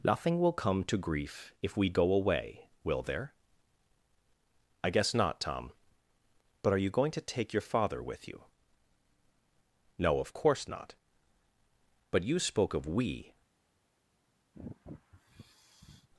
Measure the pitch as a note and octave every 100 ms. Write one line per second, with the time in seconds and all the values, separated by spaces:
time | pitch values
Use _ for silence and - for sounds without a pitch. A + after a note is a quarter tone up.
0 | - G#2+ E3+ E3+ F3 E3+ G#2 F#2+ F2+ G#2
1 | F2 D2+ C#2+ - - _ G2+ - G2 F#2
2 | F2 G2 G2 D2+ A1+ - - _ - C2+
3 | - C#2 C#3 _ _ _ _ _ _ _
4 | _ _ _ _ _ _ _ _ F#2 G#2+
5 | G2+ A#2+ F#2 - - C2 B1 - _ _
6 | _ _ _ _ _ _ G#2+ G2 G2 B2
7 | D3 D#3 - - A2 G#2+ - A#2 G2+ B1+
8 | B1 A#1 - - - _ _ _ _ _
9 | _ _ _ _ _ _ _ _ _ -
10 | E2+ C#2+ - - D#3 C3+ - - - -
11 | _ _ _ _ _ _ _ _ _ _
12 | _ F#2+ F#2+ F3 - - F#2 D#2 C#2 F#2
13 | A#2 B1 - _ _ _ _ _ _ _
14 | _ _ _ _ _ - - - - -
15 | _ - _ - - _ _ - - -
16 | _